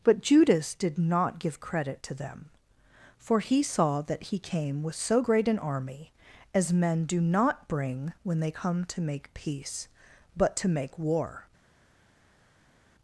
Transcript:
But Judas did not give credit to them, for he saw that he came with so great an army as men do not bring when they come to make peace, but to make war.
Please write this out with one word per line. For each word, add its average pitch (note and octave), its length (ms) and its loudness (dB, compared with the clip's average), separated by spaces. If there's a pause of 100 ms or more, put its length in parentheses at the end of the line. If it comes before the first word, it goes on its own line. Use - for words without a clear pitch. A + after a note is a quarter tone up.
But A3 180 4
Judas C#4+ 520 6
did E3 240 -2
not E3+ 420 0
give D#3 200 -6
credit C#3 440 -6
to - 100 -10
them, C3+ 360 -14 (680)
for A3 200 2
he C4 220 2
saw D3+ 400 0
that D3+ 220 -6
he G3 160 -6
came D3 420 -4
with D#3 140 -6
so A#3 260 2
great A3+ 300 2
an A3 100 0
army C#3 540 -6 (420)
as F3 180 2
men E3+ 320 2
do F3 160 0
not F#3+ 480 2
bring C#3 540 -4
when E3 180 -2
they D#3 120 -2
come F3 360 -4
to - 160 -8
make D3 320 -6
peace, - 540 -10 (480)
but - 220 0
to - 100 -2
make D3 300 -2
war. D#3 500 -4 (1600)